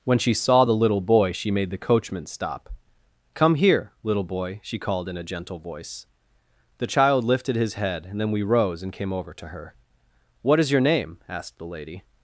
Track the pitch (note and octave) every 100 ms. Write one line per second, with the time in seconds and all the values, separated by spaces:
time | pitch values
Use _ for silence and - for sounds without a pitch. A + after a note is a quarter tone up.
0 | - B2 - A2 - B2+ B2 A2 A2 G2+
1 | F#2 A2+ F#2 F2 G#2+ G2 F#2+ F#2 - A#2
2 | - F#2+ D2+ - E2+ C2+ - - _ _
3 | _ _ _ - D#3+ D3+ G3 C#3 - _
4 | A2 G2+ F2+ F#2 F#2 G2+ - G#2+ - F#2
5 | F2+ F2+ E2+ A#2+ - E2+ E2+ D2+ - -
6 | - _ _ _ _ _ _ _ A#2+ -
7 | C#3 C3+ A#2 B2+ - A#2 A2 G2+ G2 F2
8 | F2+ G#2 G#2+ G#2 G2+ A#2 G2 E2+ F#2 -
9 | G2 F#2+ F2 - E2 D#2+ D#2+ - _ _
10 | _ _ _ _ B2+ D3+ C#3+ C#3 C3 D#3+
11 | D#2+ E2 - F2+ - _ E2+ E2 D2+ F2+
12 | _ _